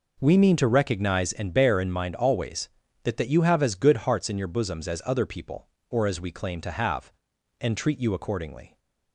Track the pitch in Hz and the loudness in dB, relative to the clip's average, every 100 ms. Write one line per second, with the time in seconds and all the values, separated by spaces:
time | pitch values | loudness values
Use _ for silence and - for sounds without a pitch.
0 | _ _ 135 190 196 165 127 127 143 104 | _ _ 4 6 6 6 4 4 2 -2
1 | 101 92 92 - 98 85 131 98 92 90 | 0 0 0 -4 -2 2 4 2 0 -2
2 | 90 - 127 107 65 - - _ _ _ | -4 -2 -2 0 -4 -10 -12 _ _ _
3 | - - 123 156 165 170 135 95 131 135 | -6 -4 0 2 4 2 0 4 4 4
4 | - 107 - 101 95 90 101 82 80 85 | 2 -2 -2 -4 -4 -4 -4 -4 -6 -6
5 | - 131 101 90 - - _ _ _ 120 | -4 -2 -2 -6 -12 -14 _ _ _ -2
6 | 104 87 90 - 95 87 90 82 113 69 | -2 -2 -8 -6 -6 -6 -6 -4 -4 -4
7 | - _ _ _ _ _ 123 107 156 143 | -8 _ _ _ _ _ -4 -2 -2 -2
8 | 120 90 - 95 80 64 - _ _ _ | -2 -2 -4 -6 -8 -12 -18 _ _ _
9 | _ | _